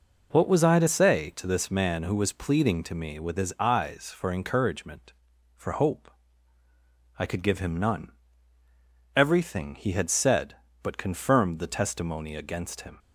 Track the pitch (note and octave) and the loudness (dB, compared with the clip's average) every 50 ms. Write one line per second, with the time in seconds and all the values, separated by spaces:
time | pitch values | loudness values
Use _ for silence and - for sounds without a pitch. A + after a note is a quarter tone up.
0 | _ _ _ _ _ _ - D3+ F3 - F#3+ E3 E3 E3 E3+ E3+ E3 D#3 - - | _ _ _ _ _ _ 2 2 4 6 4 4 6 6 6 6 4 2 4 4
1 | F#3+ G3 C#3 D3+ D3+ E2+ - - - F#2 F#2+ F#2 - - F#2+ F#2+ F#2+ F2+ E2+ E2 | 4 4 4 2 -2 -6 -12 -8 -2 0 0 0 0 0 0 2 2 2 0 -2
2 | D#2+ F2 G#2 G#2 G2+ G2 - - - - C#3+ D#3 D3+ A#2+ F2 E2 E2 - E2+ E2 | -2 -2 0 0 0 -2 -2 -8 -2 0 2 4 4 2 2 0 -4 -6 -8 -6
3 | D#2+ D#2 D2+ D#2 D#2+ E2+ E2+ F#2+ F#2+ F2 - - G2+ A#2 B2 A2 D#2+ C#2+ C#2+ - | -6 -8 -8 -8 -6 -4 -2 -2 -4 -4 -2 -2 0 2 2 2 0 -4 -8 -14
4 | - - - - - F#2 F2+ F#2 F#2 - - B2+ C3 G#2 D2+ - - E2+ D#2 D#2 | -16 -16 -12 -6 -4 -4 -4 -4 -4 -2 0 0 0 0 -4 -6 -12 -16 -18 -18
5 | _ - _ _ _ _ _ _ _ _ _ _ - F#3 F3 - D3 D#3 B2+ - | _ -20 _ _ _ _ _ _ _ _ _ _ -8 -6 0 0 0 0 0 -4
6 | _ - _ _ _ _ _ _ _ _ _ _ _ _ _ _ _ _ _ _ | _ -20 _ _ _ _ _ _ _ _ _ _ _ _ _ _ _ _ _ _
7 | _ _ _ - - - - F#2+ F2+ G2+ F#2+ - F#2+ E2+ D#2+ E2+ G2 A2+ G#2 - | _ _ _ -8 -6 -4 -4 -2 0 0 0 0 -2 -4 -4 -2 -2 -2 -2 -4
8 | - - _ _ _ _ _ _ _ _ _ _ _ _ _ _ _ _ _ _ | -8 -16 _ _ _ _ _ _ _ _ _ _ _ _ _ _ _ _ _ _
9 | _ _ _ C3+ C#3+ D3 E3+ F3+ E3+ - - F#2+ C#2+ C#2+ D2 - - G#2+ F2 G2+ | _ _ _ 4 4 6 4 2 0 -2 -6 -6 -6 -6 -12 -4 -4 -2 0 0
10 | F2 E2 - - - C3 A#2+ D#2+ C2+ - - _ _ _ _ _ - G2+ - - | 0 0 -2 2 4 4 2 2 0 -6 -14 _ _ _ _ _ -8 -8 -8 -4
11 | - F#2+ F2 - - - C3+ B2+ G#2 F2 E2 D#2+ E2+ E2 - - G2+ - - - | -6 -6 -6 -4 2 2 4 4 4 2 -2 -6 -8 -8 -2 -4 -4 -4 -2 -6
12 | F2 E2 D#2+ D#2+ D#2 D#2 D2+ D2+ D2 - F2 E2+ F2 - - - - - D2 - | -6 -6 -6 -6 -8 -10 -10 -10 -10 -8 -8 -8 -8 -8 -10 -14 -14 -18 -18 -20
13 | _ _ | _ _